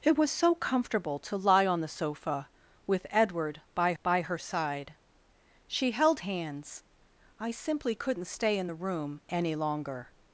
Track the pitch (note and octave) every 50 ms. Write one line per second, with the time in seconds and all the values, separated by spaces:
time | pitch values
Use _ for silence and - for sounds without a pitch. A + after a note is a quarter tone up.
0 | - D4+ D#4 C#4+ D4+ C#4+ - - F4 E4+ E4+ - - - C4 B3 A#3+ - - G#3
1 | F3 D#3 C#3+ C#3+ - - G#3 G3 F#3+ G3+ F#3+ G3 G3 F#3+ F3+ E3+ D#3+ D3+ - -
2 | E3+ D3+ D3 - - D#3+ D3 C#3 C#3 - _ _ _ _ _ _ _ - G3 F3+
3 | - - - G#3+ A3+ F#3+ F3 E3+ D#3 D3+ D3 D3 - _ _ F#3 F3 F3+ F3 -
4 | _ F3+ F3 F3+ E3 D#3+ F3+ D#3+ - - - E3+ D#3+ D3 C#3+ C#3+ C#3 - D3+ _
5 | _ _ _ _ _ _ _ _ _ _ _ _ _ _ - - C4+ B3 G#3 A3+
6 | D#4 D#4 D#4+ - - G3 F#3+ F3 E3 D#3 C#3+ C#3+ D3 - - - _ _ _ _
7 | _ _ _ _ _ _ _ _ A3 A#3 A3+ - - D#4+ D4+ D4 - B3 A3+ -
8 | - C4+ B3+ F3+ F#3 - - - A#3 G#3+ G#3 G3 F#3 F3 E3 D#3+ F3+ F#3+ F3+ D#3+
9 | D3 C#3+ D3 D3+ _ - F3+ F3 F3 E3 D#3 D3+ D#3 D3+ D3+ D3+ D3 C#3+ C3+ B2
10 | B2 - _ _ _ _